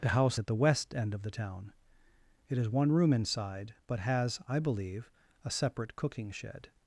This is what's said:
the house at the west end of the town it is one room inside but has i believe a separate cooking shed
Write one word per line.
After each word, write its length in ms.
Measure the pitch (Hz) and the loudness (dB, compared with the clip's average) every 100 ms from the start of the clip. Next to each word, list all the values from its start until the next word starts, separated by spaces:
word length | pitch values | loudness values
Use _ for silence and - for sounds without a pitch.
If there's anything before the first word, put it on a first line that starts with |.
the 80 | 123 | 2
house 320 | 113 131 - | 4 2 2
at 80 | 104 | -2
the 80 | |
west 400 | 110 151 143 - | 4 4 4 -2
end 200 | 135 107 | -4 -2
of 80 | 101 | -4
the 80 | 107 | -6
town 420 | 110 101 92 101 - _ _ _ _ _ _ _ | -6 -6 -8 -14 -18 _ _ _ _ _ _ _
it 100 | 123 | -2
is 120 | 113 | 0
one 220 | 127 143 | 2 4
room 200 | 160 170 | 6 6
inside 640 | 123 104 - 98 98 107 - - | 6 2 -2 -6 -8 -12 -16 -6
but 140 | 117 | -4
has 400 | 104 127 123 - - | 0 2 0 -4 -4
i 120 | 143 | -2
believe 500 | 156 107 95 98 - _ _ _ | 0 -2 -4 -8 -12 _ _ _
a 60 | - | -8
separate 440 | - 135 - 113 | -2 -2 -2 -8
cooking 360 | - 147 - 104 | -4 -6 -4 -8
shed 380 | 95 107 90 - _ | -8 -12 -14 -18 _